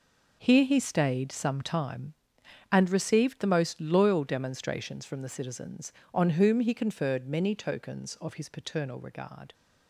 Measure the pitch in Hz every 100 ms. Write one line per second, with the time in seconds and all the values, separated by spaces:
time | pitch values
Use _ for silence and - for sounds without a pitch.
0 | _ _ _ _ - 254 262 277 - -
1 | 139 127 135 - 139 139 - 165 131 127
2 | 143 - _ _ - - _ 196 185 190
3 | - 220 254 - 202 175 165 - 156 180
4 | 208 180 135 131 131 131 - 135 - 139
5 | - 135 131 - 127 120 - - - _
6 | _ - 175 160 208 233 233 233 220 -
7 | 139 131 127 151 196 214 - 143 - 135
8 | 131 - 170 - 151 - - 160 139 123
9 | 131 - 131 - 135 _ _ _